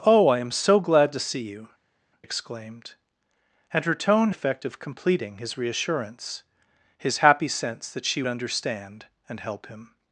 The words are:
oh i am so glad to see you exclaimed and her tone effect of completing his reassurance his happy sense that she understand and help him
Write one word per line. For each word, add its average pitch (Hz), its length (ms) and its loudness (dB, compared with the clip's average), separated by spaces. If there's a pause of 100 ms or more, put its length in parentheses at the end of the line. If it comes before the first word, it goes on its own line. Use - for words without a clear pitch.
oh 214 260 6
i 123 100 4
am 123 120 -6
so - 280 4
glad 156 320 4
to 139 80 -8
see - 220 -6
you 107 280 -12 (520)
exclaimed 113 720 -12 (800)
and 160 120 0
her 208 100 0
tone 214 380 2
effect 139 360 -4
of - 160 -8
completing 131 580 -2
his 113 200 -10
reassurance 120 840 -6 (540)
his 127 200 -2
happy 147 300 6
sense - 440 -8
that - 140 -10
she 143 200 -4
understand 113 800 -8 (220)
and 110 120 -10
help 104 280 -12
him 113 260 -20 (160)